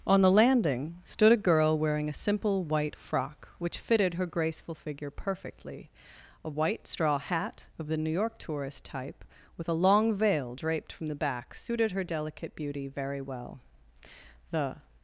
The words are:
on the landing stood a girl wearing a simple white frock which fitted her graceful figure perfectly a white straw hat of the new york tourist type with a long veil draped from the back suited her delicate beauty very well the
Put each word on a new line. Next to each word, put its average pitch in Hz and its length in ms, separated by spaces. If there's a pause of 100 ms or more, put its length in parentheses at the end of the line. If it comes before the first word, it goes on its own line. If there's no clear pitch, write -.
on 196 160
the 185 100
landing 180 640 (100)
stood - 260
a 233 60
girl 160 400
wearing 151 320
a 147 40
simple 202 500
white 151 320
frock - 540 (100)
which 170 180
fitted 196 380
her 180 100
graceful 160 480
figure 147 380
perfectly - 800 (520)
a 160 60
white 156 380
straw 151 320
hat 180 480 (100)
of 151 100
the 151 100
new 156 120
york 196 300
tourist 143 440
type 135 400 (340)
with 170 120
a 170 40
long 202 420
veil 160 400
draped 160 400
from 156 160
the 147 60
back 135 380
suited 226 380
her 185 140
delicate 156 500
beauty 143 320
very 139 340
well 131 380 (920)
the 143 260 (260)